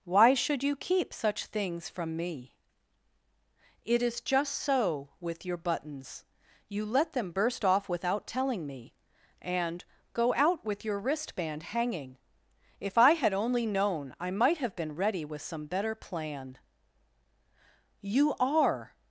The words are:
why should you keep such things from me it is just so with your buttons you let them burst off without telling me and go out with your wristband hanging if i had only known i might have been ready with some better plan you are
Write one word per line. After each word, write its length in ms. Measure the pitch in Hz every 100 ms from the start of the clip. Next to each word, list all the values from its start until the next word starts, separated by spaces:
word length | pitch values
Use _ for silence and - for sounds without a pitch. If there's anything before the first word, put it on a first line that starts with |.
why 300 | - 185 233
should 300 | 269 - 277
you 120 | 269
keep 380 | 285 - 370 -
such 320 | - 214 -
things 420 | - 214 190 175 -
from 300 | - 160 160
me 380 | 175 147 120 _ _ _ _ _ _ _ _ _ _ _ _ _
it 180 | - 240
is 200 | 240 233
just 340 | - 269 294
so 540 | - - 269 202 147 143 _
with 260 | 170 165
your 120 | 180 175
buttons 680 | 175 165 151 139 135 - _ _ _ _ _
you 200 | 196 214
let 240 | 247 339
them 180 | 262 185
burst 340 | 190 226 -
off 240 | 196 190 -
without 380 | 175 180 202
telling 400 | - 247 269 220
me 300 | 147 135 113 _ _ _ _ _
and 420 | - 180 170 175 - _ _
go 200 | - 240
out 320 | 240 302 359
with 180 | 214 202
your 140 | 220 202
wristband 640 | 214 302 - - 165 151
hanging 560 | 160 233 247 185 131 - _ _ _ _ _ _
if 180 | 196 226
i 140 | 247
had 220 | 330 247
only 340 | 190 233 247 226
known 480 | 196 202 165 139 -
i 120 | 180
might 260 | 196 254 330
have 180 | 254
been 200 | - 156
ready 280 | 151 202 190
with 200 | 151 151
some 240 | - 156 151
better 260 | 185 220
plan 640 | 220 - 170 156 143 131 131 _ _ _ _ _ _ _ _ _ _ _ _ _ _
you 340 | 196 226 294 -
are 560 | 262 311 247 127 113 _ _